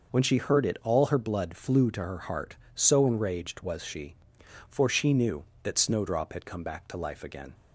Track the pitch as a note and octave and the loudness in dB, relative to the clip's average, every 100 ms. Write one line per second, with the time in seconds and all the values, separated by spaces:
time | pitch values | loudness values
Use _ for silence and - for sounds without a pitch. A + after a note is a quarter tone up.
0 | _ B2+ C3 B2+ - C#3+ A2 - A2+ A#2+ | _ 0 2 0 4 2 2 -2 2 4
1 | C#3+ C#3+ A2 G#2 E2+ E2 - C3 A#2+ G#2 | 4 2 0 -2 -4 -6 2 4 4 0
2 | F#2 F2+ - D#2+ - - - - - C#3+ | -8 -8 -6 -6 -6 -14 -18 0 4 4
3 | C3+ A2+ G#2 F2+ E2 - F#2 D#2+ - D#2+ | 4 2 -2 -4 -8 -10 -8 -8 -8 -10
4 | D2 - - _ - - - - C3 - | -12 -16 -20 _ -20 -20 -12 0 2 4
5 | D3 C3+ A#2+ D2+ - - G#2 - - A2 | 4 4 2 0 -10 -10 -6 -2 0 0
6 | F#2+ E2 D#2 F2+ - F2 E2 D#2+ - F2+ | 0 -2 -4 -8 -10 -10 -8 -10 -10 -8
7 | D#2 D2 D2+ C#2+ C2+ - _ | -8 -8 -12 -12 -14 -18 _